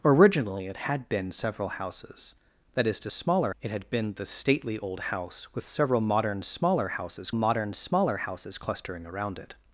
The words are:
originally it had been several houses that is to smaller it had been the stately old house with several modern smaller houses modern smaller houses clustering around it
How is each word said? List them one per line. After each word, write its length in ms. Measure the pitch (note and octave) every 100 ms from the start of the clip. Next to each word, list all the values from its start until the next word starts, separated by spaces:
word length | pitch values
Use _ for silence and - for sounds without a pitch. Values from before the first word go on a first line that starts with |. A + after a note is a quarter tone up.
originally 640 | D3+ C#3 G3+ F3 G#2+ F#2+ F#2
it 100 | G2
had 300 | - C#3+ B2
been 240 | G#2 F#2
several 380 | - A2+ G#2 G2
houses 640 | - F#2+ - - - - - _ _ _
that 140 | - A2+
is 120 | G#2
to 80 | G#2+
smaller 460 | - - F#3 A#2+ -
it 100 | -
had 180 | G#2 -
been 240 | A#2+ G#2+
the 120 | G2+
stately 540 | G2 - - C#3 A#2+ G#2+
old 200 | G2 F#2
house 480 | - F#2+ F2 - -
with 140 | - -
several 340 | - C#3+ A#2+
modern 420 | A2 G#2+ A2 G2
smaller 460 | - - F3 F3 F#2+
houses 420 | - F2 - F#2
modern 400 | A2+ A2 A2+ G#2
smaller 440 | G2 - F3+ F3+ G2+
houses 400 | - F#2 - -
clustering 480 | - - - F2+
around 340 | E2 F#2 G#2 F#2
it 160 | - - _